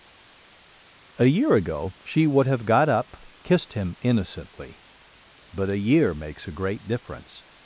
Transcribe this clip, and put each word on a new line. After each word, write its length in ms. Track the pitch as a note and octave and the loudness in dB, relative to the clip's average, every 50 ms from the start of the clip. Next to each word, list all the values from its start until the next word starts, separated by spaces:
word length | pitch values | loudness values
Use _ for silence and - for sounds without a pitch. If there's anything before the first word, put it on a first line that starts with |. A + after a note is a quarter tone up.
| _ - - - - - - - - - - - - - - - - - - - - - - - | _ -20 -20 -20 -20 -20 -20 -20 -20 -20 -20 -20 -20 -20 -20 -20 -20 -20 -20 -20 -20 -20 -2 2
A 80 | B2 | 4
year 260 | C3 D3 G3+ C#4+ D#4+ | 4 4 4 2 4
ago 420 | F3+ A2+ E2+ - D#2+ D2 D#2+ G2 - - - | 2 2 2 0 -4 -4 -6 -8 -8 -12 -18
she 220 | - - D#3 D#3+ | -2 0 2 2
would 200 | D3+ C#3 C#3 C3 | 4 4 4 2
have 180 | C3 C3+ A#2 A2 | 2 0 -2 0
got 240 | G2+ A2 B2 D#3 D3+ | 2 2 4 4 2
up 380 | A#2+ A2 - - - - - - - - | 2 0 -2 -4 -14 -20 -20 -20 -20 -20
kissed 300 | - - F3+ F3 - - | 0 0 0 0 0 -4
him 240 | - G#2+ G2 F2 E2+ - | -6 -6 -4 -4 -6 -2
innocently; 840 | - B2 B2 A2 F2+ - - - D2+ - - - C#2 B1+ - - - - - - - - - - - - - - - - | 0 2 2 2 0 -2 -8 -14 -14 -14 -16 -16 -16 -16 -16 -20 -20 -20 -20 -20 -20 -20 -20 -20 -20 -20 -20 -20 -20 -12
but 180 | - F#2+ G2 F#2+ | -6 -4 -2 -2
a 80 | G2+ G2+ | -2 -2
year 340 | G2+ A2+ C#3 E3 D3 G2 | 2 2 4 4 4 2
makes 340 | D#2+ D2+ D2+ D2+ D2+ - - | 0 -4 -8 -10 -12 -12 -12
a 40 | G2 | -12
great 360 | D#2 F#2+ F#2+ F#2+ G#2 - - | -8 -6 -4 -4 -4 -6 -6
difference. 560 | F#2+ A2+ A#2+ - - - D2 D2 - - - - - - - - | -6 -6 -6 -6 -12 -14 -14 -14 -18 -20 -20 -20 -20 -20 -20 -20